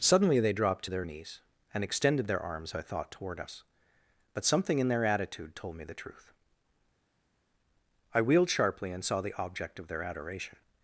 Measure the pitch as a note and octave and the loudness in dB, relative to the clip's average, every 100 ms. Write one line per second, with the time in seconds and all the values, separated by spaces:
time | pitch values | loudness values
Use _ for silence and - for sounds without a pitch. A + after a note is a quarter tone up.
0 | - F#3 G3 C3 A2 G#2 G#2 F#2+ - F#2 | 6 6 6 6 4 4 2 2 -4 -4
1 | E2+ D#2 - - _ _ _ G#2 G2+ - | -4 -10 -14 -18 _ _ _ -6 -4 2
2 | C#3 D3 G#2 F#2 F2 D#2+ D#2+ E2 - F#2 | 2 2 0 -2 -2 -8 -6 -8 -4 -6
3 | - - F#2+ E2+ - - _ _ _ _ | -6 -8 -10 -8 -10 -14 _ _ _ _
4 | _ _ _ - - D3+ C#3+ D3 B2+ A#2+ | _ _ _ -2 2 2 2 2 2 2
5 | A2 G#2 F#2+ - D#2 - F#2 E2 D#2 - | 2 2 0 -6 -12 -10 -10 -10 -12 -12
6 | - - - _ _ _ _ _ _ _ | -14 -16 -20 _ _ _ _ _ _ _
7 | _ _ _ _ _ _ _ _ _ _ | _ _ _ _ _ _ _ _ _ _
8 | _ A#2 A2+ E3 F3 - G#2 - F#2+ F2+ | _ 0 4 4 4 2 0 0 -6 -6
9 | - G2 G2 - F#2 F#2 F2 - E2 E2 | -2 -2 -2 -6 -6 -6 -8 -10 -8 -6
10 | F2 D#2 D#2 F#2 - - _ _ | -6 -6 -8 -8 -10 -14 _ _